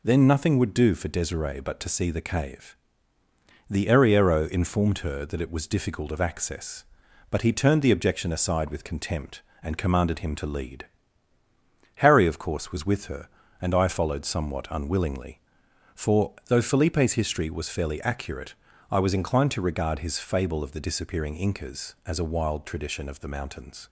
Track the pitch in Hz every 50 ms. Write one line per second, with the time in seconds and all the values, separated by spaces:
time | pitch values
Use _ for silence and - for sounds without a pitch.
0 | - 107 123 139 135 131 143 139 - 170 147 127 123 107 95 120 123 110 87 -
1 | - 80 - 90 85 78 90 80 78 71 67 69 67 78 78 - - - - -
2 | 92 87 78 82 - - - 85 76 67 60 - - - - _ _ _ _ _
3 | _ _ _ _ _ _ _ _ _ _ _ _ _ _ 104 98 101 92 117 135
4 | 135 110 101 101 101 92 80 78 78 80 87 92 87 - - 107 104 104 98 -
5 | - 82 69 69 73 78 - 85 85 78 85 80 76 - - 95 - 98 80 -
6 | 76 76 76 78 90 85 - - - - 69 - - - - - _ _ - _
7 | _ _ _ _ - _ - 98 - 113 110 - - 139 156 156 135 131 101 85
8 | - 95 85 - - 87 80 78 - - 85 80 80 73 73 73 - - 85 73
9 | - - 92 76 65 - - - _ _ _ _ - 80 80 - - 90 90 90
10 | 87 80 82 - - 78 73 - - 76 71 71 65 64 65 65 - _ _ _
11 | _ _ _ _ _ _ _ _ _ _ _ _ _ _ _ _ _ _ _ -
12 | - 147 151 127 92 82 76 - - 87 78 73 - - - 78 76 95 101 98
13 | - - 71 71 76 _ _ _ _ _ _ _ - 92 90 90 92 90 - -
14 | 85 78 73 71 69 - - 85 76 73 67 67 - - - 80 71 73 92 98
15 | 87 73 67 65 62 65 - _ _ _ _ _ _ _ _ _ _ _ _ -
16 | - 110 104 107 101 - - - _ - 123 120 113 - - 135 151 165 - 156
17 | 135 113 - 120 104 - - - 82 80 78 80 78 - - - 85 78 76 -
18 | - 120 117 - - - 71 65 69 - - _ _ _ _ _ _ _ 104 98
19 | 95 98 92 95 90 - - 127 143 143 - - 87 90 80 - 85 80 80 76
20 | 80 80 - - - - - 92 95 85 82 78 73 69 76 80 73 - - -
21 | 82 - - 82 76 73 76 82 95 101 98 - - 65 67 - - - - _
22 | _ - 82 80 85 78 80 82 80 78 76 76 - - - 78 73 73 - -
23 | 73 69 71 - - 73 71 71 69 69 - - 64 65 - - - _